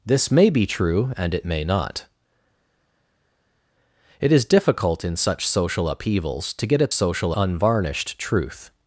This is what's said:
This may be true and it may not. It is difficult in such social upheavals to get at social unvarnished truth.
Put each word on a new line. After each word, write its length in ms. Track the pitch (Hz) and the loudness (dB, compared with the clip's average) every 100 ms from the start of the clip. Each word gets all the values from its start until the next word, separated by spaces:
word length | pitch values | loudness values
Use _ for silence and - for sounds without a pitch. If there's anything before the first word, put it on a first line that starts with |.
This 240 | - 135 - | 0 0 4
may 200 | 139 208 | 4 6
be 160 | 135 | 4
true 480 | 98 - 87 90 127 | 0 0 0 0 -2
and 180 | 123 87 | -4 -4
it 120 | 85 | -4
may 180 | 87 80 | -2 -4
not. 420 | 78 98 - - - _ _ _ _ _ _ _ _ _ _ _ _ _ _ _ _ _ _ _ _ _ | 0 -2 -2 -10 -18 _ _ _ _ _ _ _ _ _ _ _ _ _ _ _ _ _ _ _ _ _
It 120 | 139 | 2
is 120 | 151 | 2
difficult 600 | 120 196 - - 90 82 | 6 4 4 0 -2 -2
in 100 | 87 | -4
such 320 | 85 - 87 - | -2 -2 -2 -2
social 420 | 101 87 - 82 | -2 -2 -2 -2
upheavals 640 | 71 110 101 78 67 - | -2 -2 -2 -2 -6 -8
to 120 | - 110 | -8 -2
get 140 | 143 | 0
at 120 | 143 | 0
social 420 | - 90 85 87 | 0 -2 0 -2
unvarnished 840 | 80 95 87 104 113 80 67 - - | 0 0 2 2 2 -2 -4 -8 -10
truth. 520 | - 104 67 - - _ | -2 -2 -2 -12 -20 _